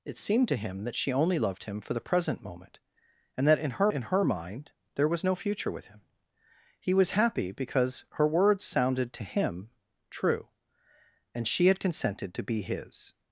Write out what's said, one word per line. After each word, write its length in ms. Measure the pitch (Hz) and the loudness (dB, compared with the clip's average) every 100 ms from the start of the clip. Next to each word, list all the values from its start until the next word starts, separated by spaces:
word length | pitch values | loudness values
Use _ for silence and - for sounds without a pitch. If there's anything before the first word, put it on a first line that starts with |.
It 120 | - - | -8 -4
seemed 300 | - 240 262 | 0 2 4
to 80 | |
him 280 | 123 101 95 | 2 -2 -4
that 120 | 113 | -4
she 180 | - - | -2 0
only 260 | 131 165 170 | 2 2 2
loved 260 | 107 95 | 0 -2
him 140 | - 104 | -6 -8
for 140 | - | -4
the 80 | 120 | -4
present 420 | - 180 165 110 | 0 0 0 -4
moment, 360 | 104 87 - - _ _ _ _ _ - | -8 -12 -16 -20 _ _ _ _ _ 0
and 100 | 143 | 4
that 120 | 147 | 4
in 120 | 139 | 2
her 200 | - 208 | 0 0
in 120 | 156 | 0
her 220 | 110 190 | 0 0
mind 500 | 175 90 85 110 - _ _ | 2 0 -4 -10 -14 _ _
there 120 | - 151 | -2 0
was 160 | 165 | 0
no 120 | 185 | -2
future 360 | 185 202 208 - | -2 -4 -4 -4
with 160 | 80 - | -6 -12
him. 140 | 104 _ _ _ _ _ _ _ _ | -20 _ _ _ _ _ _ _ _
He 140 | - | 0
was 180 | 190 185 | 2 4
happy 400 | 196 226 - 92 | 2 0 0 -4
because 540 | - 131 131 127 - - | -6 -2 0 0 -2 -10
her 140 | - 151 | 0 2
words 380 | 160 202 202 | 4 4 2
sounded 480 | - 143 127 131 120 | 0 2 2 2 -2
to 100 | - | -4
him 460 | 95 202 151 87 110 _ _ _ _ | -4 0 0 -2 -10 _ _ _ _
true, 400 | - 180 104 - _ _ _ _ _ _ _ _ | -4 -2 -2 -6 _ _ _ _ _ _ _ _
and 120 | 123 113 | -4 -2
she 200 | - 180 | 4 4
had 120 | 185 | 4
consented 540 | 185 - 107 101 95 | 0 0 -2 -2 -6
to 100 | - | -6
be 180 | 101 110 | -2 -2
his. 520 | 92 92 - - - _ _ | -2 -6 -6 -12 -14 _ _